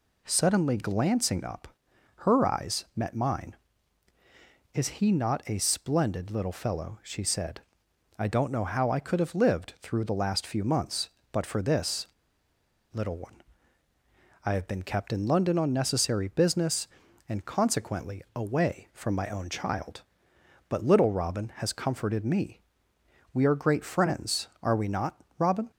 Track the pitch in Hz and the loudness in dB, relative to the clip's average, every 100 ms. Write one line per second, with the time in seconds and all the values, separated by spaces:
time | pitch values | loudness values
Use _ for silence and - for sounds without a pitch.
0 | _ _ - - 170 196 151 117 104 101 | _ _ -4 2 4 4 2 0 0 2
1 | 151 240 - 92 60 57 - _ _ _ | 2 2 0 -2 -4 -10 -14 _ _ _
2 | _ _ - 254 - - - - - - | _ _ 4 4 4 0 -4 -6 -6 -4
3 | 110 113 131 110 - - _ _ _ _ | -4 -2 -2 -2 -8 -16 _ _ _ _
4 | _ _ _ - - _ _ - 135 - | _ _ _ -20 -20 _ _ -4 -4 2
5 | 208 175 113 139 - 104 - - - 156 | 2 4 2 0 -2 -2 0 -2 0 0
6 | 135 95 95 107 92 - 113 85 82 107 | 2 -2 -4 -4 -4 -4 -4 -4 -6 -12
7 | - - 98 - 82 - _ _ _ _ | -12 -6 -2 -2 -4 -10 _ _ _ _
8 | _ - 104 117 131 127 95 117 127 135 | _ -4 0 2 0 -2 -2 0 0 0
9 | - 180 165 175 240 85 - - - 113 | 0 0 0 2 2 2 -4 -18 -4 -2
10 | 110 101 98 98 - 110 107 151 90 - | 0 0 0 -2 -2 -2 2 0 0 -6
11 | - _ _ 107 - 107 95 151 - - | -6 _ _ -4 -2 -2 0 0 0 -6
12 | - _ _ _ _ _ _ _ _ 117 | -8 _ _ _ _ _ _ _ _ -6
13 | 101 85 87 - - _ _ _ _ _ | -4 -6 -10 -18 -20 _ _ _ _ _
14 | _ _ _ _ 101 98 90 95 92 104 | _ _ _ _ -2 -2 -2 -6 -2 -4
15 | - 101 104 165 175 170 156 131 135 131 | -2 -2 2 2 2 2 2 0 0 0
16 | - 107 98 - 175 175 165 - - - | 0 0 -2 2 2 4 0 -2 -6 -16
17 | _ _ - 107 - - 226 - - 95 | _ _ -8 -6 -4 0 2 0 -2 -6
18 | 87 98 - 120 104 135 160 - - - | -6 -12 -10 -8 -2 2 2 0 -14 -6
19 | 113 95 104 101 90 - - 92 - - | -2 -2 -2 -6 -6 -6 -2 -4 -4 -14
20 | _ _ _ _ _ - _ 107 120 208 | _ _ _ _ _ -20 _ -2 6 6
21 | 120 95 85 92 113 - 110 - 139 123 | 6 2 -2 -4 -6 -6 -6 -2 -4 -2
22 | 107 110 113 190 - - _ _ _ _ | -2 0 0 -2 -2 -10 _ _ _ _
23 | _ _ _ 127 139 143 151 151 - - | _ _ _ 2 4 4 2 2 0 2
24 | 175 - - - - _ - 110 104 101 | 2 0 -4 -6 -6 _ 2 2 2 0
25 | 127 - - - 170 190 226 | -2 -6 -20 0 0 2 -2